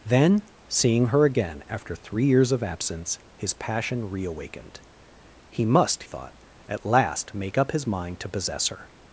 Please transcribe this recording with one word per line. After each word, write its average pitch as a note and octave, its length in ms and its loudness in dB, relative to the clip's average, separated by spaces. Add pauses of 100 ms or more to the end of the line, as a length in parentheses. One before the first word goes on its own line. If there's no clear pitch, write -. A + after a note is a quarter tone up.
Then, D#3 380 4 (240)
seeing A#2+ 400 4
her C#3+ 180 4
again G2 440 0
after G2+ 260 -8
three A2 300 -2
years C3 260 6
of A#2+ 120 0
absence E2+ 540 -6 (180)
his - 180 -6
passion A2+ 560 -4
reawakened. E2+ 720 -8 (680)
He - 160 -2
must, C3+ 380 2
thought, C2 320 -14 (320)
at G#2 180 -8
last G#2+ 500 0
make G2 220 -4
up C3+ 140 2
his C#3+ 160 -2
mind F2+ 340 -4
to F#2 80 -10
possess F2 400 -4
her. - 220 -10 (220)